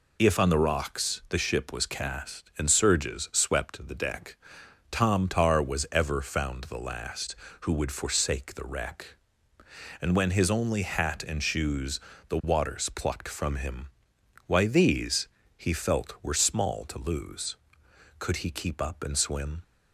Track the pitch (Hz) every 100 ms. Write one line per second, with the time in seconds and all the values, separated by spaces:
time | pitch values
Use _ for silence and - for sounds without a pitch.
0 | _ _ 110 104 92 78 78 71 69 -
1 | - - - 78 - 73 - 62 - -
2 | 67 67 - - _ - 76 - 107 85
3 | 60 53 - - - 71 - - 64 65
4 | 67 - - - - - - _ _ -
5 | 113 98 92 - 82 80 67 67 71 82
6 | 73 69 65 - 67 64 - 60 64 58
7 | 60 - - - - - - 78 71 -
8 | 71 - - 71 - - 65 67 60 -
9 | - - _ _ _ _ - - - -
10 | 82 92 92 98 90 110 117 107 92 -
11 | 80 76 - 76 - 78 76 69 67 67
12 | - - _ 80 82 80 71 - - -
13 | - - - - 73 69 67 62 67 _
14 | _ _ _ - - 90 107 147 170 67
15 | 57 - - _ _ _ 87 82 - 73
16 | - - - 73 - 110 98 52 - -
17 | - 76 50 - - - _ _ _ _
18 | - _ - - 85 - 90 71 73 -
19 | 71 71 - 73 71 80 - _ _